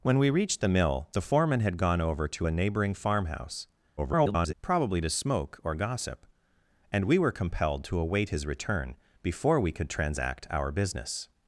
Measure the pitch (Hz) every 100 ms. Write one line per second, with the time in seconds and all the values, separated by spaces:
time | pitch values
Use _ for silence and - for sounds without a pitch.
0 | - 131 139 156 208 - 101 92 82 67
1 | 71 101 - 147 160 127 107 87 90 85
2 | 82 76 76 - 82 82 98 101 101 98
3 | 107 104 87 - - - - _ _ -
4 | 71 170 147 85 82 - - 180 127 90
5 | 80 - 139 117 71 - 82 78 104 123
6 | - - - _ _ _ _ _ _ 104
7 | 95 180 151 - 90 - 78 69 - 87
8 | 82 101 104 78 73 69 - 98 64 -
9 | _ _ 87 - 139 160 90 - 73 -
10 | 76 71 64 67 - 80 69 78 98 -
11 | - - - _